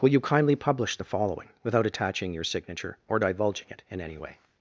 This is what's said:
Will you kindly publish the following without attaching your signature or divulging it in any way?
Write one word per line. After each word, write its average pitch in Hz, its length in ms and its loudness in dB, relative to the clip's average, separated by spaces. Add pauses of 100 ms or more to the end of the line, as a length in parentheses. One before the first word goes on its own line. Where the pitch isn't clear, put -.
Will 139 80 6
you 139 100 6
kindly 147 360 4
publish 131 420 -2
the - 60 -8
following 98 460 -2 (140)
without 113 220 2
attaching 95 480 -2
your 82 100 -6
signature - 540 -6 (100)
or 110 120 0
divulging 101 520 0
it - 220 -18
in 95 80 -8
any 80 180 -8
way? 78 220 -14 (240)